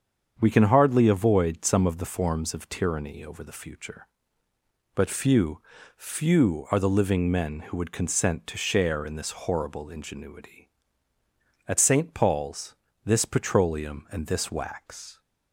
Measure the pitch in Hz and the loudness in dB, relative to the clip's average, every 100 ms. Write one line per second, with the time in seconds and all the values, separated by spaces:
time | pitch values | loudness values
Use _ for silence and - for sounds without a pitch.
0 | _ _ _ _ 110 113 107 135 139 123 | _ _ _ _ 4 6 6 6 6 6
1 | 113 98 113 101 85 82 - 98 92 82 | 4 4 4 4 2 -2 0 2 2 0
2 | 87 - 87 82 80 82 - - 92 78 | -8 -2 -2 -2 -4 -8 -12 -4 -2 -2
3 | 73 82 78 82 76 - - 71 - - | -8 -12 -14 -14 -16 -16 -16 -16 -16 -18
4 | - _ _ _ _ _ _ _ _ - | -20 _ _ _ _ _ _ _ _ -2
5 | 95 - 139 127 80 76 _ - - _ | 0 0 4 4 4 -4 _ -20 -20 _
6 | - - 156 175 113 76 - 101 95 98 | -12 -4 2 4 4 2 -2 0 2 2
7 | 98 95 87 90 78 78 - 87 85 - | 2 2 2 0 -2 -8 -8 -8 -6 -4
8 | 87 - 98 82 - - - 104 85 76 | -4 0 0 -2 -8 -8 0 2 2 -2
9 | 76 78 - - - 85 73 73 76 80 | -6 -8 -10 -8 -4 -2 -4 -10 -12 -12
10 | 73 71 73 69 - - _ _ _ _ | -12 -14 -14 -16 -20 -20 _ _ _ _
11 | _ _ _ _ _ _ - 95 - 135 | _ _ _ _ _ _ -4 0 2 2
12 | 170 - 104 76 71 - - _ _ _ | 0 0 2 2 -4 -10 -16 _ _ _
13 | - 113 - - - 107 87 78 76 73 | 0 0 0 -4 2 2 2 -2 -6 -10
14 | - - 78 90 - 80 67 - - - | -10 -10 -4 -4 -4 -6 -8 -12 -18 -18
15 | - - _ _ _ | -18 -20 _ _ _